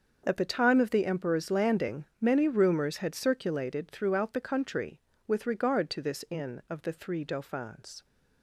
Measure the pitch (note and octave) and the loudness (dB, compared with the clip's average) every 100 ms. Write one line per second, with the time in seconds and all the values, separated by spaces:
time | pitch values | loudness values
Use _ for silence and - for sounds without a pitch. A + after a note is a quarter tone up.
0 | _ _ - F#3 F3+ - A#3+ B3+ A#3 A3 | _ _ -4 -2 -2 2 4 6 4 2
1 | F#3 F#3 F3+ E3 - G3 A3 G#3+ C3+ B2+ | 2 0 0 0 0 0 2 2 0 -4
2 | D3+ _ A3+ C4+ D4+ A3+ F#3 D#3+ D3 - | -12 _ 2 4 4 6 6 4 0 -2
3 | F3 - C4 B3+ F#3+ D3+ B2+ C#3+ E3 - | -6 0 0 0 -2 -2 -2 -6 -8 -4
4 | G3+ F#3+ A3 B3+ - C4+ C4+ D3+ E2+ - | 0 0 0 -4 -2 -2 -2 -4 -4 -10
5 | _ _ - G#3+ A#3+ A3 B3 C4 D#3 - | _ _ -2 -2 0 0 0 2 0 -4
6 | C#3+ C3+ - E3 C#3 B2 _ D#3+ E3+ D#3+ | -4 -6 -8 -6 -6 -8 _ -6 -6 -6
7 | - E3+ D3 C#3+ - C#3 A2+ - - - | -6 -6 -4 -6 -6 -8 -8 -12 -18 -18
8 | _ _ _ _ | _ _ _ _